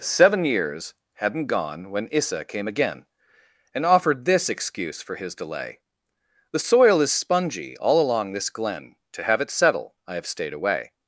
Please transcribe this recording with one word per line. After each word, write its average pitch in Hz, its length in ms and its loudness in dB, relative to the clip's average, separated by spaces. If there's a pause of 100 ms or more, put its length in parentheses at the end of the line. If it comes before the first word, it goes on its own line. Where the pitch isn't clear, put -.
Seven 190 420 4
years 82 500 -4 (180)
hadn't 117 320 -4
gone, 90 460 -4
when 104 200 -4
Issa 95 340 -2
came 104 220 -8
again, 107 380 -4 (680)
And 143 140 -4
offered 165 400 4
this - 240 2
excuse 90 500 -6
for - 160 -10
his 90 200 -10
delay, 73 440 -10 (720)
"The 160 60 -4
soil 220 440 6
is 143 100 2
spongy 135 720 -2
all 147 220 4
along 113 300 0
this 98 180 -6
glen 90 460 -8 (160)
To 85 140 -10
have 110 160 4
it 139 100 -4
settle 123 460 0 (100)
I 90 80 -8
have 85 100 -6
stayed 78 280 -6
away. 78 400 -2 (140)